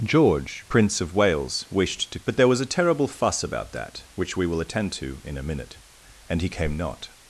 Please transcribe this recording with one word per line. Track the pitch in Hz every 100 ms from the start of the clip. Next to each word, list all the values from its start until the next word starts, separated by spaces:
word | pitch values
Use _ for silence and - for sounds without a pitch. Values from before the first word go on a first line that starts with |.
George, | 110 151 131 73 67 - -
Prince | 120 104 -
of | 85
Wales, | 92 104 78 64 - -
wished | 95 90 - -
to | -
but | - 127
there | 127
was | 127
a |
terrible | 135 - 175 147 139
fuss | - 110 -
about | 82 58 -
that, | 60 - - -
which | - 87
we | - 87
will | 82
attend | 80 107 98
to | - 67 65
in | - 69
a |
minute, | 69 73 62 - - - - - -
and | 87
he | 90
came | - 78
not. | 76 80 - - -